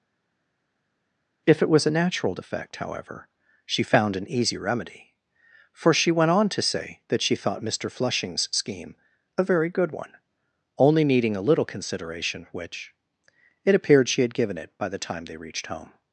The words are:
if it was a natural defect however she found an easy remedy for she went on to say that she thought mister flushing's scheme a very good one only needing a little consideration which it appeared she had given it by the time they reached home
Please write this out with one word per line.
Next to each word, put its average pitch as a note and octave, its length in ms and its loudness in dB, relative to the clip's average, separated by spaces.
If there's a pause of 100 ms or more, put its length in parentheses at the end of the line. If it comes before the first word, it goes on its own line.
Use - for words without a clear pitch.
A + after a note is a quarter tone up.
(1500)
if D#3 140 6
it F#3 80 2
was D#3 180 4
a D3+ 40 2
natural D#3 460 -2
defect - 420 -10
however - 500 -10 (400)
she - 160 -2
found G#2+ 320 4
an F#2+ 140 -6
easy A#2+ 300 -2
remedy G2+ 580 -6 (580)
for - 200 2
she - 180 2
went E3 200 4
on G3+ 180 4
to - 120 -4
say - 460 -6
that A#2+ 140 0
she - 140 0
thought G2+ 280 -4
mister A2 280 -6
flushing's A2 600 -4
scheme E2+ 440 -8 (420)
a F3+ 60 0
very F3 260 0
good F3+ 240 -2
one - 180 -12 (680)
only D3+ 280 6
needing A#2 320 2
a F#2+ 40 -4
little C3 240 2
consideration E2+ 840 -8
which - 420 -12 (680)
it G3 120 6
appeared C#3+ 340 6
she - 120 0
had A#2+ 140 0
given G2+ 220 -2
it D#2 200 -16
by G2+ 120 -4
the F#2 100 -8
time E2+ 260 -8
they D#2+ 120 -12
reached D#2+ 300 -10
home D#2+ 240 -12 (220)